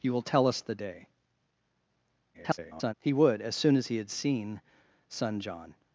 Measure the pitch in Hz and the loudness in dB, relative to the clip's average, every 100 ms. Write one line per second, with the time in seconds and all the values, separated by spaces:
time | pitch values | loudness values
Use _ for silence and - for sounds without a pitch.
0 | 131 123 - 143 127 - - 104 101 87 | 0 -2 2 4 4 2 -6 -8 -8 -12
1 | - _ _ _ _ _ _ _ _ _ | -20 _ _ _ _ _ _ _ _ _
2 | _ _ _ - - 156 82 - 120 107 | _ _ _ -10 -4 -4 -6 -6 -6 -2
3 | 147 139 151 107 110 - 156 135 - 113 | -2 4 4 4 -4 2 4 4 2 -4
4 | 104 - 147 131 104 107 _ _ _ _ | -4 -6 -2 -2 -4 -10 _ _ _ _
5 | _ - 117 104 98 85 78 - _ | _ -4 -2 -2 -6 -10 -14 -20 _